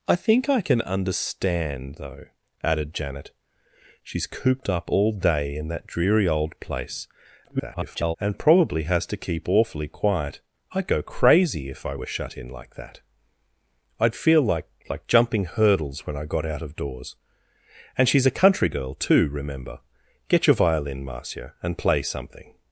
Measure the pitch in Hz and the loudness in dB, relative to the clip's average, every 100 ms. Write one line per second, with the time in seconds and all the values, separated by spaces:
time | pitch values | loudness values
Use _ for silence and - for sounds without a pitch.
0 | - 175 - 240 262 262 - 120 - 95 | 0 0 4 2 2 -2 2 0 2 -2
1 | 95 87 - - 95 87 80 67 67 76 | -2 -2 -6 -4 0 0 -2 -6 -8 -10
2 | 69 69 - _ _ _ 80 78 76 - | -12 -12 -18 _ _ _ -2 0 -2 -6
3 | 71 69 - _ _ _ _ _ - _ | -8 -8 -12 _ _ _ _ _ -20 _
4 | - - - - 131 131 - 87 - 95 | -8 -8 -8 -2 0 0 0 -2 0 0
5 | 107 104 85 78 71 73 78 82 - - | 0 2 0 2 -2 -4 -6 -8 -8 -2
6 | 90 107 92 78 78 - - 67 62 - | 2 2 2 0 -2 -6 -8 -8 -8 -12
7 | - _ _ _ _ - 60 85 82 - | -16 _ _ _ _ -6 -6 -8 -8 -4
8 | 82 82 104 101 147 180 143 80 78 87 | -4 -2 -4 0 4 4 4 0 0 0
9 | - 104 - 82 - 101 - 76 76 - | 0 -6 -4 -4 2 2 2 -2 -6 -2
10 | 104 90 73 - _ _ _ 190 185 80 | 0 0 -4 -8 _ _ _ -8 -2 -2
11 | - - 123 165 175 82 67 67 69 69 | -2 2 4 6 2 -2 -8 -8 -8 -6
12 | 64 - 65 - 62 64 - - 58 - | -8 -6 -8 -8 -10 -12 -14 -14 -14 -16
13 | _ _ _ _ _ _ _ _ _ _ | _ _ _ _ _ _ _ _ _ _
14 | 117 - - 160 117 82 - _ - 71 | 0 2 4 4 4 0 -2 _ -8 -8
15 | - 117 120 107 87 - 107 95 73 71 | 2 4 4 0 -2 2 4 4 0 -6
16 | - 73 76 80 78 71 76 73 71 64 | -6 -6 -2 -2 -2 -4 -6 -6 -6 -6
17 | 62 - _ _ _ _ _ - - - | -12 -16 _ _ _ _ _ -20 -10 0
18 | 131 139 127 - 196 185 85 71 65 67 | 2 4 2 6 4 6 0 0 -6 -6
19 | - 151 78 71 71 67 62 60 _ _ | 2 4 4 -2 -6 -8 -10 -14 _ _
20 | _ _ _ 175 - 120 87 80 71 67 | _ _ _ 2 4 4 4 2 -2 -6
21 | 67 60 - - 62 _ 87 85 95 76 | -6 -8 -10 -10 -12 _ -6 0 2 2
22 | 71 67 64 - - _ _ | 0 -8 -10 -16 -20 _ _